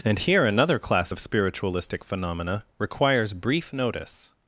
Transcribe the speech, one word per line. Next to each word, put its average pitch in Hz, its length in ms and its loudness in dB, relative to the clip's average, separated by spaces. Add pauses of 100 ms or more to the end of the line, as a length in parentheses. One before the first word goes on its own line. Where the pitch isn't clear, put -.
And 107 160 2
here 180 260 4
another 117 340 4
class 92 340 0
of 92 80 -6
spiritualistic 92 840 -2
phenomena 90 580 -4 (140)
requires 113 560 0
brief 135 400 -2
notice. 123 580 -6 (160)